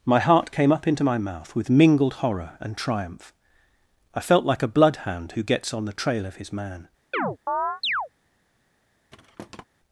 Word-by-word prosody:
My 125 -1 +5
heart 165 +5 +4
came 145 -1 +3
up 155 +1 0
into 150 -2 +1
my 125 -4 +1
mouth 90 -6 -9
with 115 -1 -4
mingled 140 0 +6
horror 95 -11 -5
and 110 0 -10
triumph. 100 -7 -6 0.8
I - - -2
felt 175 0 +3
like 135 -4 -1
a - - +2
bloodhound 110 - +1
who 115 - -4
gets 105 - -2
on 110 -2 -5
the 105 - -8
trail 115 -3 -3
of 95 - -12
his 100 - -14
man. 95 -4 -10
115 Hz, 150 wpm, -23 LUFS, 100-145 Hz, 0.8 s, mingled